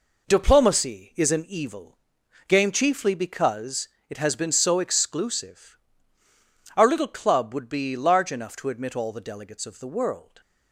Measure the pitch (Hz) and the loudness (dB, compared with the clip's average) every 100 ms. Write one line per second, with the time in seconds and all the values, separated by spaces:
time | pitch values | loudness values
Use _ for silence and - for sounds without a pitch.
0 | _ _ _ 190 - 269 226 - 135 101 | _ _ _ 2 8 8 8 2 -4 -10
1 | 95 - 151 156 170 185 139 101 87 _ | -14 -2 0 0 -2 -8 -8 -10 -18 _
2 | _ _ _ _ - 190 202 190 277 269 | _ _ _ _ 2 4 4 0 0 0
3 | 202 180 180 - 151 107 123 131 - _ | -2 -2 -6 0 0 0 -8 -10 -10 _
4 | _ 135 151 - 165 - 180 175 175 - | _ -4 -4 -2 -2 0 2 0 0 -2
5 | - 147 233 - 92 92 - _ _ _ | -2 -4 -4 -6 -8 -20 -20 _ _ _
6 | _ _ _ _ _ _ - - 226 311 | _ _ _ _ _ _ -6 4 4 4
7 | 294 - 214 143 113 135 117 143 135 127 | -4 -2 0 2 0 -8 -8 -6 -6 -2
8 | 151 185 185 127 110 - 135 117 127 127 | 2 2 2 -8 -10 -8 -6 -6 -8 -6
9 | 113 110 107 104 104 107 113 - 131 190 | -6 -8 -12 -14 -16 -12 -14 -12 -10 -4
10 | 240 95 - _ _ _ _ | -4 -6 -12 _ _ _ _